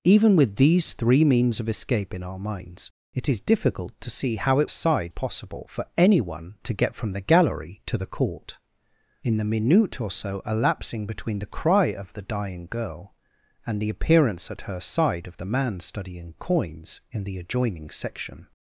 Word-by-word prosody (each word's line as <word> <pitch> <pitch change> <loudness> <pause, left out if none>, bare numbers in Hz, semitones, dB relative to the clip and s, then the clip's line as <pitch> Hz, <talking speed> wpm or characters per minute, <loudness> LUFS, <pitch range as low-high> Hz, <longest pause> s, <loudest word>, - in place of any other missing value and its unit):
Even 210 +2 +7
with 135 - +4
these 160 - +5
three 125 +6 +4
means 125 -5 +4
of 115 -1 -4
escape 110 -3 +1
in 90 - -8
our 95 +1 -9
minds, 95 -4 -6 0.2
it 130 +2 -1
is 125 -7 +2
difficult 200 - -1
to - - -5
see 120 -1 +2
how 130 +5 +1
it 150 - +2
side 130 - +3
possible 85 - -5
for - - -7
anyone 105 - +2
to 115 - -3
get - - -1
from 110 -4 -5
the 100 +1 -6
gallery 110 - +2
to - - -2
the 95 - -7
court - - -5 0.6
in 110 -2 0
the 110 - -2
minute 125 - +2
or 105 - -5
so 100 0 0
elapsing 110 0 0
between 105 0 -6
the 105 +1 -10
cry 180 +3 +3
of 100 -7 -7
the 105 - -11
dying 95 -4 -7
girl 100 -3 -8 0.5
and 105 -3 -3
the 105 - -2
appearance 110 - +2
at - - -9
her 95 -2 -8
side 120 - +3
of 90 - -15
the 90 - -8
man 120 -3 -2
studying 90 -4 -5
coins 85 - -2
in 105 - -6
the 95 -1 -7
adjoining 90 -4 -3
section." - - -3
110 Hz, 185 wpm, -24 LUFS, 95-130 Hz, 0.6 s, Even